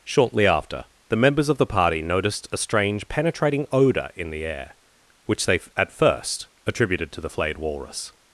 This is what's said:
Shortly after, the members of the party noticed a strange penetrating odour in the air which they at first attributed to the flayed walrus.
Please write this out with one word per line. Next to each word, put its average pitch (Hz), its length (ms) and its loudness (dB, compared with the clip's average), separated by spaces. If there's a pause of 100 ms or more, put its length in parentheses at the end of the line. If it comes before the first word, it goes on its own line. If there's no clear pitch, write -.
Shortly 113 440 2
after, 73 380 0 (240)
the 113 60 0
members 139 340 2
of 147 80 0
the 135 80 2
party 85 360 0
noticed 95 500 -2
a 101 60 -6
strange 104 500 -2
penetrating 151 640 -2
odour 123 440 4
in 85 140 -8
the 78 160 -8
air 76 300 -8 (500)
which - 200 -2
they 92 140 2 (180)
at 95 140 0
first - 560 0 (200)
attributed 87 440 -2
to - 100 -12
the 80 80 -8
flayed 78 300 -4
walrus. 73 540 -8 (220)